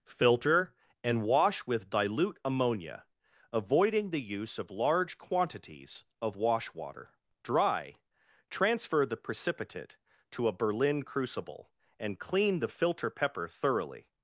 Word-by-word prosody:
Filter, 135 +9 +4 0.3
and 120 -2 +1
wash 195 - +4
with 115 -6 -2
dilute 105 - +1
ammonia, 120 -10 -1 0.5
avoiding 195 - +3
the 160 -4 -2
use 105 -1 -6
of - - -7
large 170 - +1
quantities 80 - -4 0.2
of 110 -3 -3
wash 115 +2 0
water. - - -12 0.3
Dry, - - +1 0.6
transfer 195 -8 +2
the 115 - -4
precipitate - - -4 0.4
to 120 - -2
a 110 - +3
Berlin 135 +10 +1
crucible, 135 -1 -3 0.3
and 100 -3 -6
clean 195 -1 +2
the - - -1
filter 170 0 -1
pepper - - -2
thoroughly. - - -2
120 Hz, 120 wpm, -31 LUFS, 110-175 Hz, 0.6 s, Filter